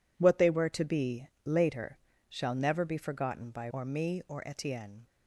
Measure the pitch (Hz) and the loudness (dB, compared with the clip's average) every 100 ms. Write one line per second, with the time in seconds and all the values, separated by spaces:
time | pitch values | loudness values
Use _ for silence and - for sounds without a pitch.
0 | _ _ 175 175 175 160 160 - 156 160 | _ _ 6 8 4 4 0 0 -2 0
1 | 127 120 135 _ - 160 165 131 - - | 0 -4 -12 _ 0 4 4 0 -10 -12
2 | _ _ _ - 135 131 139 156 170 160 | _ _ _ -4 -2 0 0 0 -2 -2
3 | - 143 131 - 117 117 120 135 131 147 | -4 -4 -4 -4 -10 -8 -8 -6 -4 -2
4 | 165 180 - 147 - 143 147 123 104 104 | -2 -4 -6 -10 -8 -8 -6 -6 -8 -16
5 | 117 _ | -20 _